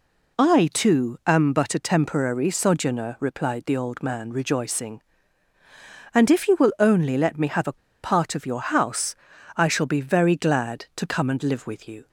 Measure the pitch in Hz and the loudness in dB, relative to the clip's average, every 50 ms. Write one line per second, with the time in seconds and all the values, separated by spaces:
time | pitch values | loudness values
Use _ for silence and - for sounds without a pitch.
0 | _ _ _ _ _ _ _ - 262 330 359 277 175 151 _ - - 220 170 135 | _ _ _ _ _ _ _ 2 4 6 6 4 4 2 _ 0 2 4 4 4
1 | 123 117 123 - _ - 160 160 151 143 135 151 139 - - 156 - - 185 165 | 2 -2 -6 -6 _ 2 2 4 4 2 2 0 -2 0 -4 -6 -2 0 2 2
2 | 147 - - 151 135 127 123 123 127 190 175 - - 202 175 156 - 139 123 120 | 2 0 0 -2 -2 -2 -2 -2 -2 -2 -2 0 2 2 2 2 0 -4 -4 -4
3 | 113 113 120 _ 143 131 _ - 156 131 120 120 117 - 139 131 127 123 123 - | -6 -8 -8 _ -6 -6 _ -4 -4 -4 -4 -4 -4 -4 -2 -2 -2 -6 -8 -6
4 | - 131 127 113 110 113 117 131 131 - 143 127 120 110 - - 123 110 110 107 | -6 -6 -6 -6 -8 -8 -6 -6 -4 -2 -2 -2 -2 -4 -8 -8 -8 -10 -14 -16
5 | _ _ _ _ _ _ _ _ _ _ _ _ _ _ - - - - - - | _ _ _ _ _ _ _ _ _ _ _ _ _ _ -20 -20 -20 -20 -20 -20
6 | - - - 240 233 - 320 359 - - 381 - 285 226 - - 208 220 214 185 | -20 0 2 2 6 6 4 2 4 2 2 4 4 2 4 2 4 4 4 4
7 | 156 135 131 131 156 165 156 151 151 143 - 151 139 135 - _ _ _ _ _ | 2 0 0 0 0 0 0 -2 -4 -2 -2 -4 -4 -4 -8 _ _ _ _ _
8 | - - 202 175 160 - - 151 - 131 123 120 - - 302 277 151 113 110 - | -4 0 0 0 0 -2 -6 -8 -6 -6 -8 -6 -6 -2 0 0 0 0 -4 -6
9 | - - - _ _ _ - - - - - - 165 160 - - 160 135 156 143 | -8 -8 -10 _ _ _ -20 -20 -20 -10 -2 0 0 0 2 -2 -2 -2 -2 -4
10 | 135 135 190 180 170 170 175 156 - 160 151 131 120 117 117 - - _ _ - | 0 0 2 2 4 2 2 2 2 0 0 0 -2 -4 -10 -12 -16 _ _ -10
11 | 185 - - - 139 127 131 127 139 139 135 120 - 120 110 - - - 110 107 | -8 -6 -4 -2 -2 -2 -2 -2 -2 -4 -4 -4 -6 -12 -12 -12 -14 -18 -18 -18
12 | - _ | -20 _